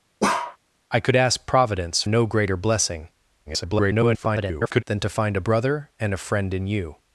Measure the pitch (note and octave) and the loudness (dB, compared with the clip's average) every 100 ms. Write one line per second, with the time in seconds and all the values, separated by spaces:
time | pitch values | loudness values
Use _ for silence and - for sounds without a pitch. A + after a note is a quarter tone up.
0 | _ _ G#3 - - - _ _ _ A#2+ | _ _ 0 0 -4 -14 _ _ _ 0
1 | - B2 B2+ - - C3 B2 F#2+ E2+ - | 2 4 2 0 2 4 4 0 -2 -2
2 | G#2+ A2+ A2+ G#2+ G2+ F#2 A2 A2 - E2 | 2 2 2 0 0 0 0 0 0 -4
3 | D#2+ _ _ _ - D#2 F2 G#2 G2+ G#2 | -12 _ _ _ -8 -8 -2 2 2 4
4 | A#2 A2 A2+ G#2+ G2 D#2 - A#2+ - G#2 | 2 2 0 -2 -2 -4 0 -2 0 -4
5 | G2+ - G#2+ G2+ F#2 A2+ C3 D3 C#3+ _ | -2 -2 -2 -2 0 0 0 -4 -8 _
6 | G#2+ F#2+ - G#2+ F#2+ F#2 F#2+ G#2 E2 D2 | -4 -4 -2 -2 0 -2 -2 -2 -4 -12
7 | _ | _